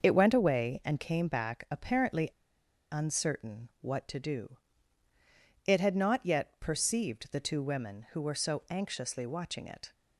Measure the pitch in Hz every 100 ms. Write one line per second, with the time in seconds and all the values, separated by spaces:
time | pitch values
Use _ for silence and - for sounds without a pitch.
0 | 190 156 202 247 175 127 120 127 - 147
1 | - 165 170 131 113 117 - 147 - 254
2 | 254 160 160 _ _ _ _ _ _ 151
3 | 156 - 160 - 113 104 120 _ 147 135
4 | - 139 151 135 98 - _ _ _ _
5 | _ _ _ _ _ _ - 190 196 185
6 | 196 254 175 147 - _ - 151 - 233
7 | 190 110 - 143 - 151 139 139 110 101
8 | 110 165 147 143 - 147 - 180 196 -
9 | 123 - 120 160 170 - - - - _
10 | _